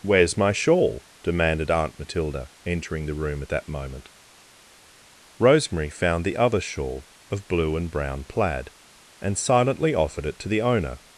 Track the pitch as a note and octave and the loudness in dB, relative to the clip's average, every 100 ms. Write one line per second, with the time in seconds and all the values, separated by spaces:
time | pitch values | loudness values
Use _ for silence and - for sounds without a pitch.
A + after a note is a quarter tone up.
0 | G2 G2 F2 - G2+ G2+ - F3 G#2 G#1+ | 4 6 6 4 2 2 2 4 2 -2
1 | - - F2 E2+ E2 D#2 D#2 E2 D#2 - | -14 -8 -2 2 2 2 0 0 0 -6
2 | - F2 D#2 C#2 C2 - - E2+ - D#2+ | -6 -4 -4 -6 -10 -10 -4 -4 -4 -6
3 | D2+ D2+ D2+ C#2+ C#2 - - D2 C2+ B1+ | -6 -4 -4 -6 -6 -6 -6 -8 -8 -12
4 | - - - - - - - - - - | -18 -20 -20 -20 -20 -20 -20 -20 -20 -20
5 | - - - - A#2 D3+ - E2+ D2+ - | -20 -20 -20 2 6 6 2 -4 -4 -2
6 | F2+ E2+ F2+ - A#2+ G#2+ - - C2 C2 | 0 2 -2 0 0 0 -2 -6 -6 -6
7 | - - - G#2 - F2 D#2+ D#2+ E2+ D2+ | -12 -20 -8 -8 -2 0 0 -2 -4 -4
8 | C#2 C#2 C#2 - F#2+ C2+ - - - - | -4 -6 -6 -2 -2 -2 -8 -18 -20 -20
9 | - - G2 G2 - B2 B2+ G2+ D#3+ A#2 | -20 -8 -4 -4 2 2 2 0 0 2
10 | D2+ - D2+ - G2 G#2+ A#2+ A#2+ C#2+ A#1+ | 0 -2 -6 -6 -2 0 2 0 -2 -8
11 | - | -18